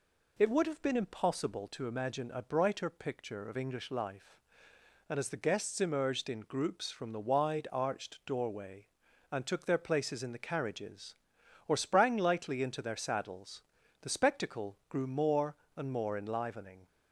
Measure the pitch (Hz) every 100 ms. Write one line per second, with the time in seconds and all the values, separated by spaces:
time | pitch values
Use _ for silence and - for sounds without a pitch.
0 | _ _ _ - 214 269 330 302 285 247
1 | 196 - 185 - 107 101 101 - 127 123
2 | 131 123 120 123 - 151 196 202 175 _
3 | - - - 104 104 117 131 127 - 123
4 | 104 101 - - _ - - - - _
5 | _ 143 131 120 151 202 - - 185 143
6 | 131 123 - 113 104 131 165 196 - -
7 | 117 110 107 135 156 156 - 131 131 135
8 | - - - 127 120 101 95 98 - _
9 | _ _ _ 135 127 175 - 170 170 156
10 | - 123 123 120 - 170 117 98 101 101
11 | - - _ _ - - - 147 - 185
12 | 240 233 180 175 - 131 131 - 113 110
13 | - 110 101 92 98 - _ _ _ _
14 | - - 262 - 170 120 101 - _ 143
15 | 131 135 156 147 147 147 _ - 139 123
16 | 107 104 101 113 120 107 98 92 92 _
17 | _